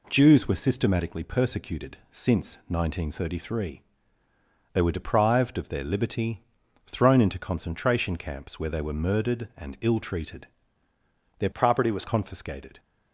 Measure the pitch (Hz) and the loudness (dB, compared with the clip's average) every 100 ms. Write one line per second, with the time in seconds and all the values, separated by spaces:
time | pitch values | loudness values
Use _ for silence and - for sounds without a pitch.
0 | - - 143 143 - 95 - - 120 90 | -2 6 8 8 6 0 0 2 2 2
1 | 82 82 82 - 127 - - 78 67 - | 0 -6 -4 -2 -2 -4 -6 -8 -8 -16
2 | _ - - 107 - - _ 85 82 92 | _ -4 0 2 0 -12 _ -2 -2 -2
3 | 80 - 85 85 - 113 92 67 _ _ | -6 -4 -6 -6 -6 -6 -6 -8 _ _
4 | _ _ _ _ _ _ _ - 85 87 | _ _ _ _ _ _ _ 0 0 0
5 | - 113 107 123 123 - - 76 69 101 | 0 4 4 4 0 -4 -6 -6 -4 -2
6 | 113 - 113 110 _ _ _ _ - - | -2 -2 -4 -6 _ _ _ _ -18 2
7 | 127 131 101 90 - 85 90 82 127 120 | 6 6 4 2 -4 -4 -4 -2 0 0
8 | - 85 - 69 - - 80 78 76 73 | -2 -6 -6 -10 -12 -8 -4 -4 -4 -2
9 | 85 104 113 120 113 - 71 69 113 113 | 0 0 0 -4 -8 -12 -14 -4 0 0
10 | - 87 78 - - _ _ _ _ _ | -2 -6 -6 -12 -18 _ _ _ _ _
11 | _ _ _ _ 98 - 123 120 117 98 | _ _ _ _ -6 0 2 2 0 -2
12 | - 110 - 92 - 69 65 - _ _ | -2 -4 -4 -10 -10 -12 -14 -20 _ _
13 | _ | _